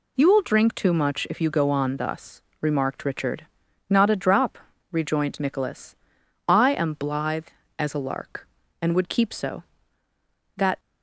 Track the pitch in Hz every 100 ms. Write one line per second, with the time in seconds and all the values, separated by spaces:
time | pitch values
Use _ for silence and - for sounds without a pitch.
0 | _ - 320 415 - 214 220 - 185 170
1 | 143 - - - 160 151 143 139 131 135
2 | 127 - - - _ _ 156 147 135 -
3 | 143 - 127 127 - _ _ _ _ 196
4 | 202 202 185 208 262 - - _ _ 165
5 | 151 151 147 - 143 139 127 - - _
6 | _ _ _ _ - 190 254 - 165 151
7 | 147 147 156 160 160 _ _ - 147 147
8 | 131 - - - - _ _ _ 170 170
9 | 180 - 226 - 139 - - _ _ _
10 | _ _ _ _ _ - 190 - _ _